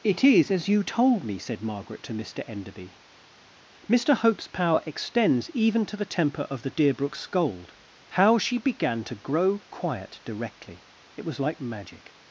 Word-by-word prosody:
"It 200 -2 +1
is 270 -5 +8
as 185 -3 0
you 205 0 +4
told 240 0 +3
me," 105 -3 -5
said 110 +4 -7
Margaret 105 -3 -7
to - - -7
Mister 110 0 -6
Enderby; 95 -3 -11 0.9
"Mister 245 +5 +4
Hope's 230 -3 +2
power 170 -3 +2
extends 155 - +1
even 225 -2 +2
to 210 - -8
the 205 0 -3
temper 155 -7 -1
of 130 -4 -6
the 135 - -4
Deerbrook 140 -1 +1
scold. 100 - -3 0.4
How 215 +5 +5
she 245 +3 0
began 215 - -1
to 125 - -8
grow 180 - 0
quiet - - -6
directly! - - -9 0.3
It - - -11
was 155 -6 -5
like 150 +4 -2
magic." 115 -6 -10
160 Hz, 165 wpm, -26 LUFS, -, 0.9 s, is